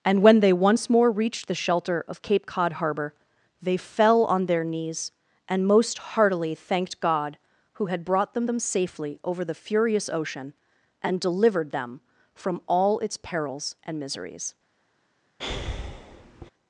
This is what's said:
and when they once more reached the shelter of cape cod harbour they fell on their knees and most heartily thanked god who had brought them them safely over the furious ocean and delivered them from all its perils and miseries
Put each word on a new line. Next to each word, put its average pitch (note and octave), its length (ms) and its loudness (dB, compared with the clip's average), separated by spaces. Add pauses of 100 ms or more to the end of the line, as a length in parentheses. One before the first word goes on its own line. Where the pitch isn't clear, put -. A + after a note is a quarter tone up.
and F#3+ 180 4
when A3 180 10
they G3+ 140 6
once G3 360 2
more A#3+ 220 4
reached G#3+ 360 -4
the F3 80 -4
shelter F3 520 -2
of - 140 -12
cape - 240 0
cod E3+ 280 -2
harbour D3+ 400 -4 (500)
they F3+ 140 0
fell A3+ 460 4
on F#3 240 0
their E3+ 160 0
knees D#3+ 480 -6 (360)
and F#3+ 200 0
most G#3+ 320 4
heartily F3 560 0
thanked - 440 -4
god D3+ 380 -2 (360)
who G#3+ 120 -4
had F3 200 -6
brought F#3+ 280 0
them A#3+ 140 -2
them A#3+ 140 -4
safely E3+ 680 -4
over F3+ 200 -4
the E3 100 -6
furious G#3+ 560 -2
ocean D3+ 420 -6 (500)
and F#3 160 -2
delivered F3+ 540 2
them B2+ 280 -6 (340)
from F3+ 320 -6
all G3 340 2
its G#3 160 -6
perils D3 680 -8
and D#3+ 140 -8
miseries G2 560 -10 (2250)